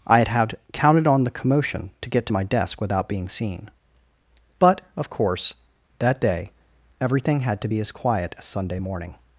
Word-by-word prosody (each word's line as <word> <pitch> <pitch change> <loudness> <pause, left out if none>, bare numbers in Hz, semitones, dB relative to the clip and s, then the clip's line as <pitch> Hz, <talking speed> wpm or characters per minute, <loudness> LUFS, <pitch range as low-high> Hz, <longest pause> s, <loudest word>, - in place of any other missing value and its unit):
I 115 - +8
had 115 - +4
had 115 -1 +1 0.2
counted 155 +2 +5
on 135 -2 +5
the 125 - -1
commotion 130 -8 0
to 115 - -9
get 120 -2 +1
to 115 - -1
my 95 -3 +1
desk 115 +4 -1
without 95 -3 -1
being 95 -3 -5
seen; 100 -3 -3 0.9
but, 185 0 +6 0.2
of - - -5
course, - - -1 0.4
that - - +1
day - - -1 0.5
everything 135 +3 +1
had 105 -6 -2
to 110 - -4
be 110 0 -2
as 110 0 -1
quiet 110 -8 -2
as - - -8
Sunday 90 -2 -2
morning. 95 -2 -7
115 Hz, 185 wpm, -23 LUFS, 95-130 Hz, 0.9 s, I